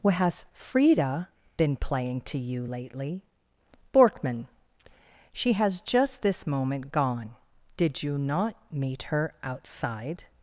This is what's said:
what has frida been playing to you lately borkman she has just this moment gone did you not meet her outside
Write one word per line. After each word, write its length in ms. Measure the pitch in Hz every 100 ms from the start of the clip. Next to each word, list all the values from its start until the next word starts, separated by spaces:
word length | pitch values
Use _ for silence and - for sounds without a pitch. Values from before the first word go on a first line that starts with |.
what 140 | 202
has 300 | 180 180 - -
frida 760 | - - 254 294 262 135 143 180 _ _ -
been 180 | 156
playing 460 | 135 - 135 123 127
to 180 | - 139
you 260 | 123 123
lately 600 | 120 123 127 135 139 185 _ _ _ _ _ - _
borkman 540 | 269 240 - 131 117 - _ _ _ - _ _ - _
she 200 | - 247
has 280 | 202 208 185
just 400 | - 247 269 -
this 260 | 202 185 -
moment 440 | 139 131 139 139
gone 400 | 156 135 120 110 - _ _ _
did 260 | - 165 -
you 160 | 147 143
not 380 | 139 151 220 - _
meet 320 | 147 135 131
her 300 | - 151 156 _
outside 800 | 131 127 - - 123 110 123 175 - _